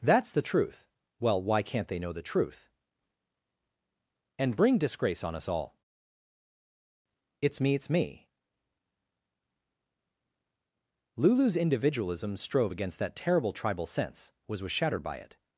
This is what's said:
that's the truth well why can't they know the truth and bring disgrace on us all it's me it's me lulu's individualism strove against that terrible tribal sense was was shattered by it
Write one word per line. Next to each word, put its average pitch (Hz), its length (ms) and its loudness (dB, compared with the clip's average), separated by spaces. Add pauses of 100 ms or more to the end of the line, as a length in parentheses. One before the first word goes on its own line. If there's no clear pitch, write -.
that's 202 280 4
the 151 100 0
truth - 460 -2 (320)
well 110 220 2
why 107 200 2
can't 104 260 -4
they 90 120 -4
know 87 120 -4
the 82 120 -8
truth - 460 -2 (1700)
and 131 160 0
bring 220 240 4
disgrace 123 440 -2
on 82 120 -4
us 80 120 -6
all 80 300 -4 (1600)
it's 143 220 -2
me 139 140 4
it's 139 120 -6
me 139 440 -2 (2750)
lulu's 226 400 4
individualism 120 800 0
strove 107 380 0
against 92 280 -6
that 92 180 -4
terrible 156 340 0
tribal 92 340 -4
sense - 460 -6 (160)
was 104 140 -6
was 95 100 -6
shattered 120 320 -2
by 73 140 -6
it - 180 -18 (220)